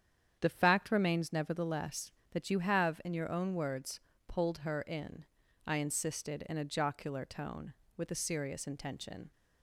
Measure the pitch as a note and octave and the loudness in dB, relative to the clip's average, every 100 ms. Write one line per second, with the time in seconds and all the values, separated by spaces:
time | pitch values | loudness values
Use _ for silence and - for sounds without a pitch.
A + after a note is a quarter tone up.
0 | _ _ _ _ E3+ - F3+ G3 - G#3+ | _ _ _ _ 0 6 6 6 4 4
1 | F#3 E3+ D#3+ E3 D3 E3 E3 D#3 D3 - | 6 4 2 0 0 -2 0 -2 -2 -6
2 | - _ _ F3 - G3 F3+ G3 E3+ D#3+ | -10 _ _ -6 0 0 4 4 4 2
3 | F3 E3+ D#3+ E3+ F#3 F3+ C#3+ C3+ C#3 - | -4 -2 0 0 0 0 0 -2 -6 -12
4 | _ _ - - E3+ E3 D3 D3+ - D#3+ | _ _ -6 0 2 0 -2 -2 -2 -6
5 | C#3+ - - _ _ _ - D3+ D3 - | -6 -12 -18 _ _ _ -2 0 0 0
6 | D#3+ - - C#3+ - D#3+ D3 - D3 - | -2 -4 -6 -6 -4 -4 -2 0 0 0
7 | D3+ C3+ - - C#3+ - - - _ - | -6 -6 -6 -6 -6 -6 -10 -14 _ -8
8 | E3+ E3+ - D#3+ C#3 - - C#3+ C#3+ C3+ | -4 -2 -2 -2 -2 -4 -6 -6 -6 -8
9 | - F#2 F3 _ _ _ | -10 -10 -12 _ _ _